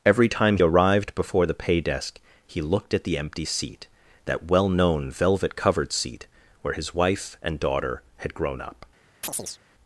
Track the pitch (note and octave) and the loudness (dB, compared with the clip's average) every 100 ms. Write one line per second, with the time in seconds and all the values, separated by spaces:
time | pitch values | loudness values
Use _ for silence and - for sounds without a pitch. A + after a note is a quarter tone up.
0 | G#2 G#2 A#2 - G#2+ G2 E2+ F2 F#2 G2+ | 4 4 2 4 2 4 4 6 4 2
1 | G2+ - F2 F#2+ E2+ D#2+ - E2+ D2 C2+ | 0 -6 -2 0 0 -2 0 0 0 -4
2 | - - _ _ _ F2+ D2+ G2+ - G2 | -8 -16 _ _ _ -8 -2 -2 -2 -4
3 | - D2+ D2+ - D#2 - - - - _ | -2 -4 -4 -8 -6 -6 -8 -12 -20 _
4 | _ _ - - E2 F2+ G2 F2+ F2+ D#2 | _ _ -6 -6 2 4 4 4 4 2
5 | C#2 - F2+ G2 - - G2+ E2+ C#2+ - | -4 0 2 2 -2 0 0 0 -2 -4
6 | - A1+ - _ _ _ - - - E2 | -6 -10 -20 _ _ _ -8 -6 -6 0
7 | F2+ G2 - - - D#2 C#2+ C2+ C2 A#1+ | 0 0 -6 -10 -8 -4 -2 -2 -4 -8
8 | _ _ - - D2+ B1+ B1 - - _ | _ _ -10 -4 -4 -4 -12 -16 -20 _
9 | _ _ - - - - _ _ | _ _ -10 -10 -10 -16 _ _